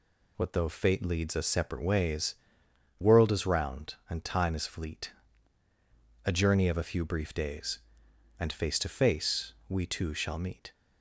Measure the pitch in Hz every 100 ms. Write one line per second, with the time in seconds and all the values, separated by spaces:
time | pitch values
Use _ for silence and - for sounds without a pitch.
0 | _ _ _ - 92 90 82 - 98 95
1 | 87 85 80 80 - 90 82 71 87 101
2 | 85 78 - - _ _ _ _ _ _
3 | 98 113 110 101 95 85 71 67 76 -
4 | - 82 - 92 87 78 - - 80 80
5 | - - _ _ _ _ _ _ _ _
6 | _ _ - 87 101 98 90 82 82 90
7 | 80 80 78 - 73 76 - - _ _
8 | _ _ _ - 85 - 80 - - -
9 | 127 76 - - - - - 95 87 -
10 | 85 76 - 80 90 - - _ _ _